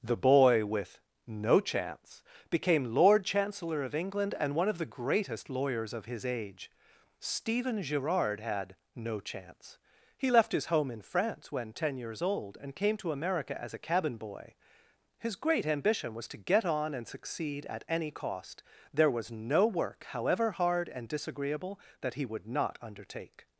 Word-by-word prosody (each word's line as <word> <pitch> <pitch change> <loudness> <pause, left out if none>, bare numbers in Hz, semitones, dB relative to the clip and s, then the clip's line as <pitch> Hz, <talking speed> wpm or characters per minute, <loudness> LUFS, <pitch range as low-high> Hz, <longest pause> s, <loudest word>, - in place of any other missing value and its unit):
The 120 0 0
boy 130 -4 +8
with 105 -3 -4 0.3
"no 110 - +4
chance" 200 - -5 0.3
became 155 -8 +2
Lord 200 +6 +8
Chancellor 200 -6 -1
of 130 - -6
England, 195 +5 -1
and 145 -1 0
one 175 +4 +2
of 215 -5 0
the 165 -4 -6
greatest 145 - -1
lawyers 130 -5 -2
of 115 -3 -7
his 120 0 -7
age. 105 -7 -5 0.5
Stephen 235 -2 -1
Girard 145 - 0
had 100 -4 -4 0.2
"no 115 -2 -4
chance." 95 -3 -11 0.4
He 265 -2 +1
left 230 -3 +6
his - - 0
home 150 -5 +2
in 115 -3 -8
France 185 - -2
when 110 -3 -4
ten 150 -5 -2
years 115 0 -8
old, 180 - -2
and 140 +4 -10
came 210 +2 +3
to 175 -6 -3
America 165 +1 -2
as 120 - -8
a - - -10
cabin 160 -6 +1
boy. 105 -2 -11 0.6
His 230 -3 -4
great 315 - +1
ambition 155 - +1
was 115 0 -8
to - - -10
get 210 - +3
on 155 -3 0
and 120 -3 -5
succeed 145 +3 -6
at - - -7
any 165 -2 -1
cost. - - -8 0.3
There 155 +1 +6
was 115 -2 -3
no 125 - +3
work, 195 -7 -2
however 230 -2 +1
hard 175 -1 +1
and 120 -2 -9
disagreeable, 150 +6 -4 0.2
that 125 -2 -3
he 140 -2 -2
would 110 -2 -7
not 115 - -1
undertake. 100 -3 -12
145 Hz, 170 wpm, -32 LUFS, 115-185 Hz, 0.6 s, boy